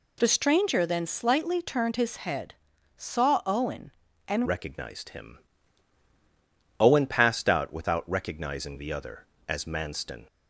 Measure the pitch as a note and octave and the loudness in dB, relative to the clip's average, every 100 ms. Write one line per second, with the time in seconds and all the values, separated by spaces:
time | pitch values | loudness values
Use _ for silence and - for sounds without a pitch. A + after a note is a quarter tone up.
0 | _ - A#3 - C#4+ D#4+ G4+ G#3 E3+ E3+ | _ 0 2 4 4 4 4 2 2 0
1 | E3+ - A#3 C#4+ D#4+ F4+ E4+ B3+ A#3 A3+ | -2 -2 0 0 0 -4 -2 -2 -2 0
2 | A#3 - F#3 C#3 F2+ - _ _ _ _ | -2 -2 -6 -6 -6 -16 _ _ _ _
3 | - - C4 C#4+ - G#3+ B3+ A#2 - _ | -6 2 4 2 2 0 0 -4 -12 _
4 | _ _ - G#3+ B3 F2 D#2+ C#2 A#1+ G#1 | _ _ -4 -2 0 -2 -4 -10 -10 -12
5 | - A#1 A1 A#1+ _ _ _ _ _ _ | -12 -14 -14 -20 _ _ _ _ _ _
6 | _ _ _ _ _ _ _ _ A2+ D3 | _ _ _ _ _ _ _ _ 8 8
7 | C3+ - A#2 A#2 - E2+ C#2+ D#2 F2 E2+ | 4 4 4 4 2 2 0 -4 -2 -2
8 | - F#2 - D2+ D2 C#2+ D2 C#2+ C#2+ D2 | 0 -4 -4 -8 -8 -6 -8 -10 -6 -6
9 | B1 A1 _ _ - D#2 - D#2 D2+ D2 | -6 -14 _ _ -8 -6 -4 -6 -4 -8
10 | - A#1+ A#1 _ | -10 -12 -16 _